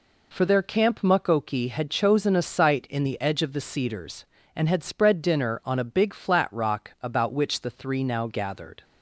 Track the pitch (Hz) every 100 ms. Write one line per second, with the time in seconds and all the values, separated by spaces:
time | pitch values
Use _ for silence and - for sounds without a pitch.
0 | _ _ _ - 180 196 185 214 226 220
1 | 190 185 - 156 - 131 123 135 147 -
2 | 202 208 202 185 - - 156 143 - 139
3 | 139 120 143 151 151 143 - - 123 104
4 | 82 - - _ _ - 160 180 - -
5 | 214 185 170 151 120 113 - 127 120 185
6 | 202 - - 175 - 110 110 107 - _
7 | 123 120 120 139 143 - 123 - 135 135
8 | 131 117 117 107 98 95 85 - _ _